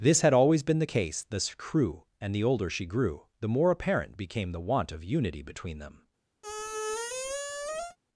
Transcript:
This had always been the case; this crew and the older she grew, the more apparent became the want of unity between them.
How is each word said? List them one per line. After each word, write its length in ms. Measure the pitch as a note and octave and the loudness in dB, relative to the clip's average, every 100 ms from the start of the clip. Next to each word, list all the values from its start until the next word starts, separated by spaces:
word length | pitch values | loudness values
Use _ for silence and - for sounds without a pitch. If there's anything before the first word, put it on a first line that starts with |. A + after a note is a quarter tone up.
This 200 | A2+ E3 | 4 6
had 120 | D#3+ | 6
always 300 | B2+ C#3 D#3+ | 8 8 6
been 160 | C3+ D#3+ | 2 0
the 80 | D#3 | 2
case; 400 | A#2+ E2 - - | 0 0 -4 -6
this 240 | G2 - | -4 -4
crew 520 | - - D#3+ G#2+ - _ _ | -8 -2 2 2 0 _ _
and 120 | G2+ | -2
the 80 | G#2 | 2
older 280 | A2+ B2+ F2+ | 2 2 0
she 160 | - F2 | -2 -4
grew, 400 | G#2+ A2 D2 _ _ | 0 0 -2 _ _
the 80 | G#2+ | 0
more 200 | B2 F3 | 4 4
apparent 480 | F3 F#3+ E3 - | 2 0 -2 -2
became 380 | F#2+ F#2+ A2+ F2+ | -8 -6 -4 -4
the 80 | E2+ | -4
want 320 | F2 C3 E2 | -2 -2 -2
of 100 | D#2 | -8
unity 380 | F2 D#3 G#2 D2 | -4 0 0 -4
between 380 | C#2+ - F2 D2+ | -12 -10 -10 -10
them. 280 | D2 - _ _ _ _ G#4 G#4+ G#4+ G#4+ G#4+ A4 A#4 B4+ C5 C#5 C#5+ C#5+ D5 D#5 F5 F5+ _ | -14 -18 _ _ _ _ -12 -10 -8 -6 -6 -6 -6 -8 -8 -8 -8 -8 -8 -8 -10 _ _